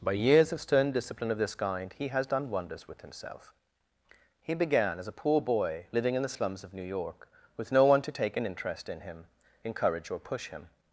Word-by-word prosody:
By 95 - 0
years 140 - +6
of 165 - -4
stern 140 -1 +3
discipline 120 -2 -4
of 115 - -1
this 110 -1 -1
kind 95 -2 -4
he 140 - -5
has 135 0 -1
done 135 +1 -2
wonders 90 -5 -6
with - - -16
himself. - - -14 0.9
He 165 - -4
began 145 - +2
as 90 - -10
a - - -10
poor 150 0 +3
boy 120 -9 -1
living 125 +2 +1
in 130 - 0
the 135 - -2
slums 95 -7 -4
of 100 0 -16
New 95 -1 -9
York 95 +1 -7 0.3
with 115 +1 -9
no 130 0 +8
one 140 0 +8
to 150 +2 -7
take 105 - -2
an - - -1
interest - - -7
in - - -9
him, 85 0 -14 0.4
encourage 85 -7 -1
or - - -5
push - - -8
him. - - -14
120 Hz, 220 wpm, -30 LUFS, 95-140 Hz, 0.9 s, no